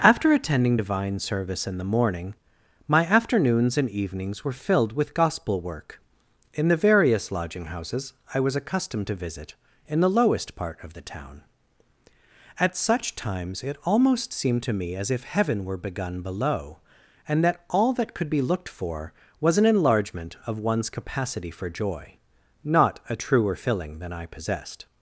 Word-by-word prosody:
After 305 +8 +8
attending 125 - +3
Divine 100 -2 -2
service 95 -2 -3
in 95 -1 -5
the 90 - -6
morning, 100 -3 0 0.5
my 155 +2 +5
afternoons 170 - +4
and 135 -4 +1
evenings 100 +1 -5
were 140 - -2
filled 125 - +1
with 150 +3 -2
Gospel 160 - +1
work, 85 0 -11 0.5
in 155 +2 +1
the 170 - +6
various 160 - +5
lodging 85 -1 -6
houses 90 - -6 0.2
I - - -1
was 135 0 +1
accustomed 140 - -3
to 105 - -3
visit 85 -3 -10 0.3
in 150 - -1
the 185 +2 +5
lowest 230 +2 +2
part 85 -1 -7
of 85 -2 -15
the 85 - -14
town. 70 -1 -14 1.2
At 180 0 +2
such 230 +5 +1
times 95 -2 -6
it 140 +2 -5
almost 245 +5 +3
seemed 120 -2 0
to 120 - -2
me 90 -3 -4
as 100 +4 -4
if 125 -1 -1
heaven 120 - 0
were 95 0 -5
begun 90 -1 -7
below, 95 +1 -3 0.5
and 150 +1 +2
that 175 0 +2
all 215 +8 +3
that 235 -2 -3
could 170 -4 -4
be 150 -3 +2
looked 180 +7 -1
for 80 -1 -8 0.3
was 165 +4 +4
an 215 - +7
enlargement 110 - +2
of 110 -2 -5
one's 115 +1 -1
capacity 125 -10 -5
for 90 +2 -7
joy, 90 -2 -6 0.5
not 160 +3 +4
a 120 - -2
truer 110 -5 +2
filling 85 - -3
than 90 +1 -9
I 85 -1 -8
possessed. 80 -1 -7
115 Hz, 170 wpm, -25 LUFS, -, 1.2 s, After